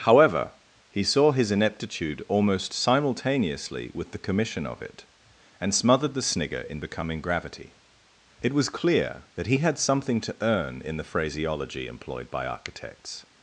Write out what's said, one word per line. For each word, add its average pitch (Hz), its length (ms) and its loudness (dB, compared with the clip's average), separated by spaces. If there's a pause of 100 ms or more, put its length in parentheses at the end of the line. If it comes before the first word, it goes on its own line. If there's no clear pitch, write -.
However, 117 520 6 (360)
he 101 140 -2
saw 143 280 6
his 127 200 2
ineptitude 101 760 0
almost 101 460 2
simultaneously 120 1200 0
with 82 200 -8
the - 120 -10
commission 95 400 -2
of 60 160 -8
it, - 240 -14 (540)
and 95 160 -2
smothered 131 400 4
the 131 80 -2
snigger 73 380 -2
in 73 180 -10
becoming 80 420 -6
gravity. 85 520 -6 (680)
It 123 120 0
was 143 160 2
clear 92 560 0 (100)
that 87 120 -4
he 131 100 4
had 151 200 0
something 135 440 0
to - 200 -8
earn 76 440 0
in 78 140 -4
the 73 60 -6
phraseology 76 840 -4
employed 62 420 -10
by 65 160 -4
architects. - 800 -12 (160)